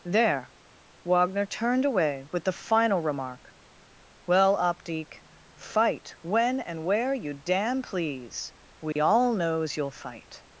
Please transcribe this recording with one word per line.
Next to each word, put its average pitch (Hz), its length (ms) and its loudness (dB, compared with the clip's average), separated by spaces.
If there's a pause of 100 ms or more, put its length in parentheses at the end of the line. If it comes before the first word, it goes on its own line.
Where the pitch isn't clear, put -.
There 175 480 2 (540)
Wagner 180 400 2
turned 247 400 0
away 151 460 0
with 175 140 -4
the 185 60 2
final 220 500 2
remark, 139 540 -6 (720)
"Well, 196 320 4
Opdycke, 165 680 -4 (320)
fight - 680 -2
when 233 380 0
and 165 260 -8
where 226 280 0
you 160 220 -4
damn 202 480 -2
please; 143 680 -6 (280)
we 156 180 -4
all 226 340 4
knows 160 440 0
you'll 139 140 -2
fight." - 520 -16 (160)